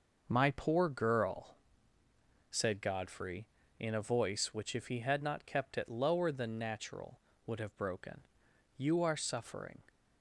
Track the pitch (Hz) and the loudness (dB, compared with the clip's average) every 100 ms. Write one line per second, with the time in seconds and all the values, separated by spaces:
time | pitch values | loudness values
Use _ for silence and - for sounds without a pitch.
0 | _ _ - 120 139 - - 165 175 127 | _ _ 0 4 4 2 2 4 2 2
1 | 113 113 95 - - - _ _ _ _ | 4 4 2 -2 -12 -20 _ _ _ _
2 | _ _ _ _ _ - 113 101 104 95 | _ _ _ _ _ 0 2 2 -2 -2
3 | 92 - 92 90 110 _ _ _ 113 110 | -4 -6 -6 -6 -10 _ _ _ -2 -2
4 | 104 120 98 107 - 110 - 120 - 123 | 2 4 4 2 -2 -2 -4 -4 -2 -4
5 | 120 143 147 147 - 143 - - - 117 | 0 0 0 -4 -2 -4 -2 -4 -4 0
6 | 143 175 175 131 113 113 113 110 - - | 2 4 2 0 -4 -2 -4 -4 -6 -8
7 | - - _ _ - 110 107 _ 98 92 | -10 -14 _ _ -6 -4 -4 _ -2 -2
8 | - - - _ _ _ _ - 139 170 | -8 -12 -18 _ _ _ _ -2 2 4
9 | 170 156 - 123 - 98 50 - - _ | 4 2 -2 -2 -4 -8 -8 -12 -20 _
10 | _ _ | _ _